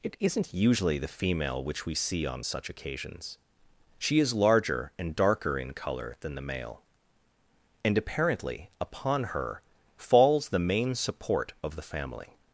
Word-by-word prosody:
It - - -6
isn't - - 0
usually 95 -5 +4
the 70 - -5
female 75 -8 -2
which 75 +2 -5
we 80 - -4
see 80 +1 0
on 65 -2 -6
such - - -4
occasions; 70 -1 -9 0.6
she 150 +2 +3
is 135 -6 +4
larger 110 +1 +4
and 85 -3 -6
darker 95 -8 +3
in 65 0 -7
color 65 -1 -7
than 75 -4 -7
the 65 - -8
male, 65 -2 -8 1.0
and 110 -1 +3
apparently 110 - -1
upon 135 -1 -2
her - - -4 0.4
falls 140 +4 +7
the 95 - +1
main 110 +9 +1
support - - -2
of - - -6
the - - -9
family. - - -9
90 Hz, 155 wpm, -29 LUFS, 70-115 Hz, 1.0 s, falls